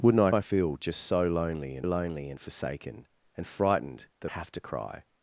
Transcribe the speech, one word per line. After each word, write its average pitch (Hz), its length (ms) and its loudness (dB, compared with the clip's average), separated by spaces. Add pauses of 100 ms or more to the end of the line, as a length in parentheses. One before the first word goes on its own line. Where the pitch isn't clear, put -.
Wouldn't 113 220 8
I 95 80 6
I 104 80 4
feel 92 400 0
just - 260 -4
so 90 240 2
lonely 82 480 -2
and 67 120 -4
lonely 87 460 -2
and 67 120 -12
forsaken - 680 -8 (300)
and 87 80 -8
frightened 73 600 0 (140)
that 80 100 -6
Have - 220 -10
to - 80 -8
cry? 52 440 -10 (200)